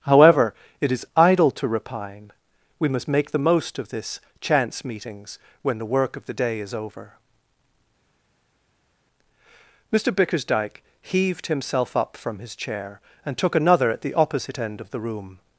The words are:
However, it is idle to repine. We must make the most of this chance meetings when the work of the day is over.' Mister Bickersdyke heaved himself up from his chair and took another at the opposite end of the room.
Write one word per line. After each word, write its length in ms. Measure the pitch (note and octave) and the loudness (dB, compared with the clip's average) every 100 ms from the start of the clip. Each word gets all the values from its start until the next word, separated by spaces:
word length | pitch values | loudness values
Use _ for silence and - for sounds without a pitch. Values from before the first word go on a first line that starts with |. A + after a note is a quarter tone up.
However, 520 | - C#3 D#3 D3+ A2+ - - _ | 6 8 10 8 0 -2 -20 _
it 120 | C#3 | -4
is 140 | B2+ - | -4 -2
idle 360 | - F3 F#3 D3+ | 4 4 6 4
to 160 | - B2+ | 2 -4
repine. 640 | A2 - B2 G2+ G2+ G#2 _ _ _ _ _ | -4 -6 -10 -10 -14 -20 _ _ _ _ _
We 100 | D3+ | -2
must 180 | C3 - | -2 0
make 240 | C#3+ C#3+ | 0 0
the 80 | D3 | 0
most 380 | D3 E3+ - - | 2 2 0 -10
of 120 | A2 | -8
this 300 | A#2 - - _ _ | -10 -10 -14 _ _
chance 440 | - D3 B2 - | 0 2 2 -6
meetings 540 | C3 G#2+ A#2 G2+ G2+ - _ _ | -10 -10 -10 -14 -16 -20 _ _
when 160 | C#3+ A2 | -4 -2
the 80 | |
work 300 | A2 C3+ C3 | 0 0 0
of 100 | - | -4
the 80 | - | -12
day 260 | A2+ B2 A2+ | -4 -4 -4
is 140 | G2+ | -6
over.' 400 | A2+ G#2+ G#2+ G2+ _ _ _ _ _ _ _ _ _ _ _ _ _ _ _ _ _ _ _ _ _ _ _ _ - _ _ _ | -8 -10 -12 -18 _ _ _ _ _ _ _ _ _ _ _ _ _ _ _ _ _ _ _ _ _ _ _ _ -20 _ _ _
Mister 200 | A3 - | 0 0
Bickersdyke 720 | G3+ F3+ D#3 - A#2 G#2+ - _ _ | 0 2 0 0 -2 -2 -10 _ _
heaved 460 | - F#3 F#3+ F3+ - | -2 0 0 -2 -4
himself 480 | C#3+ - C3+ B2 | -4 -2 -2 0
up 220 | B2+ A2+ - | -2 -4 -6
from 220 | A#2+ G#2 | -10 -8
his 160 | A2+ | -14
chair 440 | - - G#2 G2 G2+ _ _ | -12 -8 -8 -8 -14 _ _
and 120 | - B2+ | -10 -4
took 180 | F3+ | -2
another 360 | D#3+ D#3+ F3 B2 | 2 4 4 4
at 100 | A#2 | 0
the 120 | C#3+ | -4
opposite 460 | E3 D3+ C#3+ - B2+ | 0 0 -2 -6 -8
end 220 | A2+ G#2+ | -8 -8
of 100 | A2 | -10
the 80 | B2 | -8
room. 400 | A2+ G#2+ F#2+ F#2+ _ | -8 -8 -12 -18 _